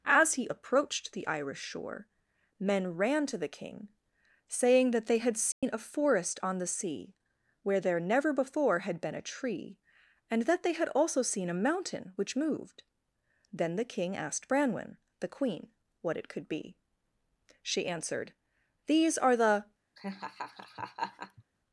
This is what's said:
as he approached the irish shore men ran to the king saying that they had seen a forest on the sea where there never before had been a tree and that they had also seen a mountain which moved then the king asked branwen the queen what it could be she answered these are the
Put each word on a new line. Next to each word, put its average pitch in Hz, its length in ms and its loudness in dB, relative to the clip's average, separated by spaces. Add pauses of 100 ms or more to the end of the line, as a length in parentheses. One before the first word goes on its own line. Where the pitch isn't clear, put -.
as 302 300 6
he 247 120 -2
approached - 640 -2
the - 140 -8
irish 147 340 -4
shore - 460 -10 (520)
men 196 280 0
ran 220 400 0
to 214 100 -6
the 147 100 -4
king - 420 -14 (580)
saying 254 440 6
that 233 160 0
they 233 120 4
had 226 180 0
seen - 340 0
a 220 60 -4
forest 247 680 0
on 185 140 -2
the 180 100 -2
sea 170 460 -6 (500)
where 196 160 2
there 175 200 2
never 254 340 2
before 262 460 2
had 185 200 -4
been 156 160 -6
a - 60 -8
tree - 560 -6 (520)
and 226 140 2
that 339 200 2
they 349 100 0
had 330 160 0
also 294 320 2
seen 190 280 -2
a 175 140 0
mountain - 520 -2
which - 200 -4
moved - 480 -4 (680)
then 170 220 -2
the 220 100 -2
king 190 300 -4
asked - 340 -8
branwen 269 480 0 (240)
the 175 80 -4
queen 226 400 -4 (320)
what 160 160 -2
it - 120 -10
could 185 180 -8
be - 300 -8 (840)
she - 240 -2
answered 160 460 -6 (540)
these 320 320 4
are 247 180 4
the 208 320 4 (2000)